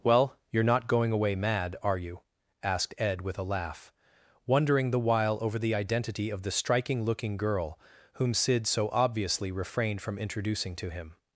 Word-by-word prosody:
"Well, 125 +3 +5
you're 110 0 +3
not 120 +1 +3
going 115 -1 +3
away 105 -2 +1
mad, 95 -3 -1
are 100 -2 +2
you?" 90 0 -9 0.4
asked - - 0
Ed 95 -4 -1
with 95 0 -6
a 95 - -3
laugh, 90 -5 -5 0.5
wondering 135 -1 +4
the 125 - +2
while 110 -2 +2
over 115 0 -1
the 115 0 +1
identity 110 0 -2
of 100 -3 -6
the 100 - -3
striking 125 +4 +1
looking 110 -2 -2
girl 95 -6 -2 0.3
whom 125 -2 0
Sid 115 +1 +3
so 105 0 +3
obviously 110 -6 +1
refrained 100 +2 -2
from 105 -1 -5
introducing 105 -2 -3
to 90 - -6
him. 85 -2 -11
110 Hz, 175 wpm, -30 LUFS, 95-115 Hz, 0.5 s, Well